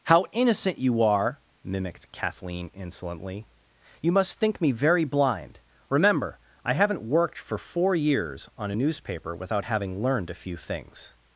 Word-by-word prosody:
"How 165 +3 +7
innocent 225 -6 +3
you 120 -3 +3
are!" 105 -2 +3 0.2
mimicked 95 -2 -6
Kathleen 90 -1 -6
insolently. 95 +2 -8 0.6
"You 170 - +3
must 190 0 +3
think 215 -1 +1
me 155 -5 +4
very 155 +8 +4
blind. 135 - 0 0.3
Remember, - - +3 0.3
I 125 - +3
haven't 205 - +2
worked 160 +9 +2
for - - -6
four 185 +2 +1
years 140 - 0
on 105 -1 -4
a - - -3
newspaper 115 - -2
without 95 +4 -3
having 100 -3 -3
learned 125 -9 0
a 85 - -10
few 90 -2 -7
things." 85 - -9
115 Hz, 155 wpm, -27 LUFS, -, 0.6 s, How